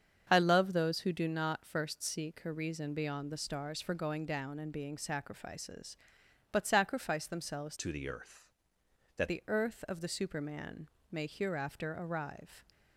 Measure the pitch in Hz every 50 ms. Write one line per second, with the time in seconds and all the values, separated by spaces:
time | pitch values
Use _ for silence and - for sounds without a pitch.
0 | _ _ _ _ _ - 185 180 175 170 175 185 190 190 180 170 160 160 165 -
1 | - 190 170 - 165 160 160 160 156 156 160 - - - - 160 151 151 - _
2 | - - - - 156 156 - - - 170 156 156 156 160 165 160 151 147 147 156
3 | 151 147 143 143 143 143 156 151 - - 156 143 143 147 156 - - - 180 170
4 | 170 151 151 156 160 151 151 143 135 135 147 151 156 156 147 151 143 143 151 143
5 | - - 151 143 - - - - - - - - - - - - - - - _
6 | - - - - - - - _ _ _ - 208 - - 226 202 196 - - 254
7 | - - 160 156 - - 170 170 - - 151 143 147 156 - - - 92 78 71
8 | 67 67 64 - - - - - - _ _ _ _ _ _ _ _ _ _ _
9 | _ _ _ - 156 - 175 - _ - 214 214 220 233 - - - - 190 165
10 | 170 170 - - 196 180 - 156 147 147 147 147 - - - - 156 - _ _
11 | _ _ 180 156 151 156 - - 202 190 175 143 139 151 - - 165 156 160 -
12 | 175 165 170 160 147 139 143 - 175 - - - - - _ _ _ _ _